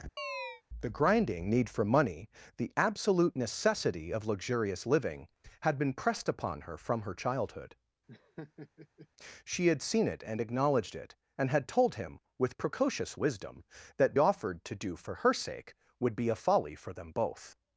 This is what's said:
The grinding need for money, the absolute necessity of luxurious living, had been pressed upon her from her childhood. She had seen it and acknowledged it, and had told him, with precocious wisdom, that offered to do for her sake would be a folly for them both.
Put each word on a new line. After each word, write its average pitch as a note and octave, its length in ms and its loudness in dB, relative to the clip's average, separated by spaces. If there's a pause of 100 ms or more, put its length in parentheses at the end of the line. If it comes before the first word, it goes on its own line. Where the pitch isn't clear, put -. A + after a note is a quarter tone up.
(800)
The B2 100 -4
grinding B2 600 2
need A#2 180 4
for - 160 -2
money, G#2+ 460 2 (260)
the A2+ 220 -4
absolute F3+ 580 2
necessity G#2+ 760 -2
of G#2+ 120 -4
luxurious G#2 600 -2
living, G#2 420 0 (360)
had D3+ 140 2
been C#3 140 0
pressed - 380 -2
upon E2 320 -4
her D#2+ 160 -10
from A#2 240 -2
her G2+ 120 -6
childhood. G#2 640 -4 (1700)
She - 220 0
had D#3+ 160 4
seen A3 240 2
it G2 180 -4
and A2 160 -4
acknowledged B2 540 2
it, - 220 -14 (200)
and C3+ 140 0
had C#3+ 160 2
told - 300 2
him, D#2+ 240 -8 (180)
with B2+ 200 0
precocious - 600 -2
wisdom, F#2 460 -2 (320)
that B2 220 6
offered C3+ 480 2
to G#2+ 100 -6
do G2 180 -4
for F2+ 220 -10
her B3 180 4
sake - 400 -8 (240)
would B2 160 2
be A#2 140 0
a A2 80 2
folly B2+ 400 2
for - 160 -12
them F2 180 -10
both. - 460 -4 (220)